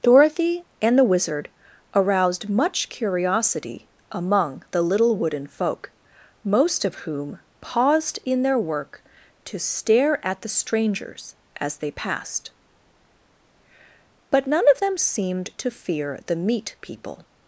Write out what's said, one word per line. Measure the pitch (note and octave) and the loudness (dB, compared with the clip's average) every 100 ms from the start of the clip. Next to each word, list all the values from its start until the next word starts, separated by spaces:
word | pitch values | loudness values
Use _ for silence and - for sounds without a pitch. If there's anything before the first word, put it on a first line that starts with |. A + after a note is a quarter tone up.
Dorothy | A#3+ B3+ D4+ D#4 E4+ F4 - _ | 8 8 6 2 -2 -2 -8 _
and | A3 B3+ | 2 4
the | |
Wizard | A#3+ F3+ E3+ D3+ - _ - - _ | 4 4 0 -4 -8 _ -20 -20 _
aroused | G3+ F#3+ F#3+ F#3 F3+ G#3 | 0 2 2 2 0 -2
much | G3+ E4+ - - | 0 0 -2 -8
curiosity | - G#3+ F3+ F3+ G3+ A#3 D3+ A#2 A#2+ _ _ _ | -6 -4 -2 0 2 0 -2 -8 -12 _ _ _
among | - F3 G3+ D#3 D3 - | -6 2 2 2 -6 -4
the | F3 | -2
little | E3+ G3+ A#3 | 0 2 2
wooden | G3 D#3+ C#3+ | 2 -2 -4
folk, | C#3+ - F3 - - _ _ _ - _ | -8 -4 -4 -4 -12 _ _ _ -20 _
most | G3+ F#3+ D#4+ - | 0 2 2 2
of | G3 | -2
whom | - - C#3+ C#3+ - _ _ | -4 -8 -6 -8 -12 _ _
paused | - A#3+ C4 D#4 D#4 - | -4 0 2 2 0 -8
in | - B3+ | -4 0
their | C4 C4 | 2 0
work | D#3+ D3+ C#3+ - _ - _ _ | 0 -4 -6 -18 _ -20 _ _
to | - E3+ | -12 -6
stare | - - - A3+ C#4+ D#4 | -4 -2 2 4 4 0
at | - F#3+ | -4 -6
the | G#3+ | -2
strangers | - - A3 A3 G3 - - - _ _ - | -2 0 0 0 -2 -8 -16 -20 _ _ -8
as | D3 - | -6 -4
they | D3 | -8
passed. | - G#3 D3+ - - - _ _ _ _ _ _ _ _ _ _ _ _ _ - _ _ _ _ | -6 -6 -6 -6 -10 -12 _ _ _ _ _ _ _ _ _ _ _ _ _ -20 _ _ _ _
But | C4+ C4+ | 0 2
none | D4+ B4 | 4 4
of | C5 | 4
them | G4 F#4+ | 2 2
seemed | - - F#3 F#3 F3+ - | 0 0 -2 -4 -6 -6
to | B3+ | -8
fear | - - D3+ C#3+ C3 - | -6 -4 -4 -4 -6 -4
the | E3 | -2
meat | F#3+ A#3 - - | 0 -2 -4 -16
people. | - A2 - D2 - _ | -14 -12 -12 -14 -18 _